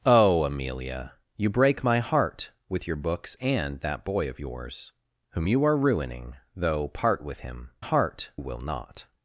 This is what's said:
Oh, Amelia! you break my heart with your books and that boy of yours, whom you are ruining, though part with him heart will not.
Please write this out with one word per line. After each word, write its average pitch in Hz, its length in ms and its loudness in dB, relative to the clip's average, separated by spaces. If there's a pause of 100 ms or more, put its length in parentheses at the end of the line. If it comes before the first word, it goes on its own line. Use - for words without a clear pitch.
Oh, 104 420 8
Amelia! 65 680 -6 (240)
you 104 140 0
break 135 320 2
my 120 160 4
heart 117 520 -2 (160)
with 92 200 -4
your 82 80 0
books 80 440 -4
and 80 420 -2
that 71 220 -4
boy 95 240 -2
of 64 120 -8
yours, 62 540 -8 (400)
whom 82 140 0
you 127 200 2
are 151 100 4
ruining, 65 600 0 (200)
though 78 320 0
part - 340 -2
with 71 200 -10
him 62 380 -12
heart - 560 -2
will 64 240 -8
not. 65 460 -8 (180)